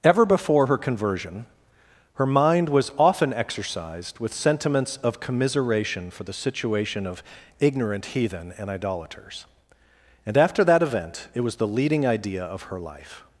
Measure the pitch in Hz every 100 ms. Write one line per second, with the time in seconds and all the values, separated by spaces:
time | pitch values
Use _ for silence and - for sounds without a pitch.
0 | 160 180 214 190 - 147 135 135 - 117
1 | 104 92 87 92 117 _ _ _ _ _
2 | _ - 135 139 151 170 165 143 - -
3 | 160 185 147 117 117 - - 95 82 82
4 | 87 - 113 - 151 151 156 139 131 -
5 | 147 - - 123 135 143 123 107 104 95
6 | 90 - 90 - 139 - 120 104 104 104
7 | 95 90 - - - _ 143 135 110 101
8 | - 135 113 90 87 92 101 95 98 90
9 | 80 - - - - _ _ _ _ _
10 | _ _ - 117 175 - 180 165 160 113
11 | 82 - - 120 120 - 110 110 147 151
12 | 135 110 101 92 90 95 - 92 82 73
13 | 76 - - _